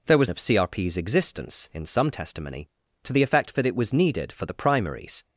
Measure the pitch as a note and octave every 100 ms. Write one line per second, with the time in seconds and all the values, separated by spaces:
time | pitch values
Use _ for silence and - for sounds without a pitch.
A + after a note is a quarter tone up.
0 | - D#3 A#2+ E2 - G#2 F2+ - F2+ E2+
1 | E2+ D#3+ - - B1 - - E2 D#2+ -
2 | D3 - D#2+ - D2 C2 D2 _ _ _
3 | - C3+ C3+ D3 - - B2+ F#2+ A2+ C3+
4 | F3+ F#2 C2 - E2+ - C#3+ C#3 F2 B1
5 | - - _